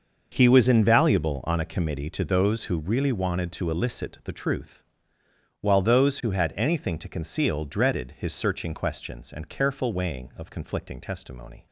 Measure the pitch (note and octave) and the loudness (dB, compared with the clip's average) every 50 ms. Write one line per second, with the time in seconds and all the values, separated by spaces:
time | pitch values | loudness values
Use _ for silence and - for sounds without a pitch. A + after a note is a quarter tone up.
0 | _ _ _ _ _ _ - - B2+ A#2+ B2 C3 G#2 B2 B2 A2+ G#2 A2 A2+ B2+ | _ _ _ _ _ _ 4 6 6 8 8 8 8 8 6 6 6 6 6 6
1 | D#3 E3 A2 F2 C#2+ D#2 C#2+ C2+ - - E2+ E2 D#2+ - - F#2+ E2+ D#2 D2 C2+ | 6 4 4 2 2 0 -2 -2 -2 -2 0 0 -2 -2 -2 -2 -2 -2 -2 -4
2 | C#2+ D#2+ - - F2 D2+ G2 F#2 F#2+ G2+ A2 A2+ - - F#2+ D#2+ D2+ F2+ A2 C3 | -6 -6 -4 -4 -2 2 2 2 4 2 0 -2 -2 -2 -2 -2 0 -2 -2 0
3 | C#3+ C#3+ A#2+ F#2 F#2 F2+ F2 F2+ F2+ E2+ - - F#2 E2 D#2+ E2+ A2 B2 - - | 0 -2 -2 0 -2 -2 0 -2 -4 -4 -4 -4 -2 -2 0 0 -2 -2 -2 -4
4 | - - - - _ - - - - E3 - C#2+ B1 - - - _ _ _ _ | -6 -8 -10 -10 _ -10 -10 -6 -4 -4 -4 -4 -6 -14 -20 -20 _ _ _ _
5 | _ _ _ _ _ _ _ _ _ _ _ _ - G2+ G2 G2 F#2 G#2+ A#2+ B2+ | _ _ _ _ _ _ _ _ _ _ _ _ 0 2 2 4 4 4 4 4
6 | C#3 C#3+ C3+ - - A2 F#2+ F#2+ E2+ D#2 - - A2+ D3 E3+ - - G2 E2 D#2+ | 4 2 0 0 -2 -2 0 0 0 -2 0 -2 0 0 0 -2 -2 -4 -4 -4
7 | - F2 - F2+ D#2 - - - D#3 A2+ D2+ D2+ D#2 D2 - G2 A#2+ C3+ - D2 | -6 -6 -6 -4 -4 -2 -2 0 0 0 0 -2 -4 -4 0 0 2 2 0 -2
8 | B1+ B1+ - _ - E2 - - - G#2 F#2 - - E2 D#2 - - D#2+ D2+ - | -6 -8 -8 _ -4 -4 -4 0 -2 -2 -2 -2 -6 -6 -6 -2 -2 -4 -4 -4
9 | - - A#1+ A#1+ A#1+ - D2 D2+ - - - - C#3 C#3 C3 - C3+ A#2+ G2 F2+ | -10 -10 -12 -10 -12 -12 -10 -10 -10 -10 -4 -2 -2 -2 -2 -2 -4 -2 0 0
10 | F2+ F2 C#2+ B1+ B1+ - - - E2 - - E2 D2+ - - E2+ - - C2 C2 | -2 -2 -4 -6 -10 -12 -12 -14 -14 -8 -8 -8 -6 -4 -4 -6 -4 -6 -12 -12
11 | - - F#2+ - - - C2 B1 A#1 A1+ A1 G#1+ _ _ | -8 -8 -8 -8 -8 -14 -14 -14 -14 -16 -16 -18 _ _